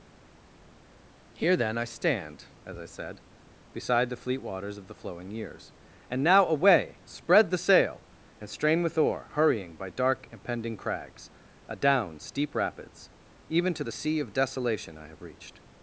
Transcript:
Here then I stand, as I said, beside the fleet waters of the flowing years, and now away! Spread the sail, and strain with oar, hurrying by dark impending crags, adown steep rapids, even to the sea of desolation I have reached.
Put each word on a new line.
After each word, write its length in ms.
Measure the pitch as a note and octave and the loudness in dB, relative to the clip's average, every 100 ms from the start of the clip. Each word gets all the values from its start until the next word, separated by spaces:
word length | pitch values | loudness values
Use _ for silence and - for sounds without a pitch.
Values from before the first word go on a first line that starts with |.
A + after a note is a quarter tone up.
| - - - - - - - - - - - - - | -20 -20 -20 -20 -20 -20 -20 -20 -20 -20 -20 -20 -20
Here 220 | - - F3 | -2 0 2
then 200 | A2 A#2 | 2 -2
I 60 | |
stand, 600 | A#2 - F3 A2+ D#2 D2 - - | -6 -2 0 0 -4 -14 -20 -18
as 140 | - F2 | -12 -12
I 60 | |
said, 360 | E2+ - E2+ G2 - - - - - | -12 -10 -10 -12 -18 -20 -20 -20 -14
beside 360 | A#2+ - A#2+ B2 | -10 0 0 0
the 80 | B2 | -4
fleet 240 | B2+ B2+ | -4 -4
waters 360 | G#2+ F#2+ G2 G2+ | -4 -6 -6 -10
of 100 | F#2 | -12
the 80 | |
flowing 380 | D#2+ G#2 F2 F#2 | -10 -10 -8 -8
years, 400 | A2 F#2+ - - - - - - | -8 -8 -12 -20 -20 -20 -20 -6
and 140 | C3 | -2
now 240 | D3+ F#3+ D#3+ | 4 4 4
away! 520 | D3 F#3+ D#3+ E2+ - | 4 6 6 4 -10
Spread 440 | - - - F#3 F#3 | -20 -14 6 6 6
the 80 | E3+ | 0
sail, 460 | - F#3 G#2 B1 - - - - | 6 6 6 -2 -18 -20 -20 -14
and 120 | G#2+ | -12
strain 320 | - D#3 E3 | -2 2 2
with 160 | E3+ - | 2 2
oar, 300 | C#3 F2 - | 2 0 -4
hurrying 440 | D3 D#3 A#2 F2 | 2 2 2 -4
by 140 | D#2+ F#2+ | -8 -8
dark 400 | F#2 B2+ B2+ - | 0 0 0 -6
impending 460 | G#2 - A#2 A2+ G#2+ | -12 -6 -4 -4 -6
crags, 540 | A2+ F2+ C#2 - - - - - - | -4 -6 -8 -16 -20 -20 -20 -20 -12
adown 540 | A2 C#3 C3+ F#2 D#2 | 0 2 2 0 -8
steep 320 | - - D3 | -8 -4 -2
rapids, 560 | A#2 F#2+ - D#2+ - - - - - - | 0 -2 -4 -16 -18 -20 -20 -20 -20 -2
even 240 | D#3+ F3 | 0 0
to 100 | D#3+ | -2
the 120 | A#2+ | -6
sea 300 | - D#3 D#3 | -4 -2 -2
of 120 | A#2+ | -2
desolation 640 | C3+ C3+ C3+ B2 G#2+ - D#2 | 0 0 0 -2 -2 -4 -14
I 120 | D2+ | -16
have 120 | D#2 | -14
reached. 400 | E2+ D2 - - - - | -14 -14 -20 -20 -20 -20